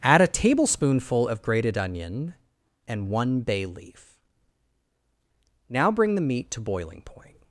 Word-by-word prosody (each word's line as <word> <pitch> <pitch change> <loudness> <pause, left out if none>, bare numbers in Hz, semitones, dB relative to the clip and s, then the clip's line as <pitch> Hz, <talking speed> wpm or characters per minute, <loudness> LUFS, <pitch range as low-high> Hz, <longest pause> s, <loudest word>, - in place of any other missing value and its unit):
Add 150 +7 +8
a 185 - +8
tablespoonful 140 - +2
of 115 -2 -5
grated 115 -1 0
onion 95 - -6 0.5
and 105 -4 -6
one 125 +4 0
bay 100 -4 -2
leaf. 90 - -19 1.5
Now 135 - +3
bring 215 -2 +2
the 195 - 0
meat 130 -5 -3
to 120 - -5
boiling 90 -7 -7
point. - - -24
120 Hz, 135 wpm, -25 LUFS, 105-150 Hz, 1.5 s, Add